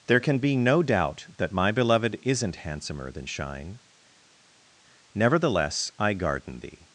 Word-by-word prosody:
There 120 Hz, +1 st, +6 dB
can 135 Hz, +1 st, +1 dB
be 140 Hz, +1 st, +1 dB
no 130 Hz, +7 st, +4 dB
doubt 105 Hz, -, 0 dB
that -, -, -2 dB
my 95 Hz, +2 st, +2 dB
beloved 115 Hz, -2 st, +2 dB
isn't 125 Hz, -10 st, -1 dB
handsomer 75 Hz, -3 st, -9 dB
than -, -, -13 dB
shine; 70 Hz, -, -9 dB, 1.3 s
nevertheless 120 Hz, -, +2 dB
I 105 Hz, 0 st, +1 dB
garden 70 Hz, -9 st, -4 dB
thee." -, -, -17 dB
105 Hz, 140 wpm, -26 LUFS, 75-125 Hz, 1.3 s, There